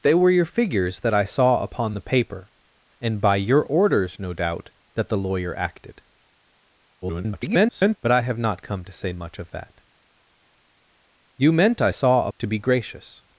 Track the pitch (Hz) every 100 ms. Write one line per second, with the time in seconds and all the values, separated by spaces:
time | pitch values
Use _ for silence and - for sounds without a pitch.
0 | 139 170 180 180 170 - 226 110 90 -
1 | 117 104 98 - 127 123 104 - 113 104
2 | - 131 117 92 98 _ _ _ _ _
3 | 117 107 104 101 101 139 - 156 202 120
4 | 90 - 92 87 85 85 - _ _ -
5 | 110 104 98 95 87 - 90 - - -
6 | _ _ _ _ _ _ _ _ _ _
7 | 92 85 104 101 151 185 226 - 208 214
8 | 117 123 120 117 113 95 - 98 90 -
9 | 95 87 85 - 87 85 85 _ _ _
10 | _ _ _ _ _ _ _ _ _ _
11 | _ _ _ - 143 165 208 233 107 -
12 | 131 127 98 - 110 107 127 127 - -
13 | - - _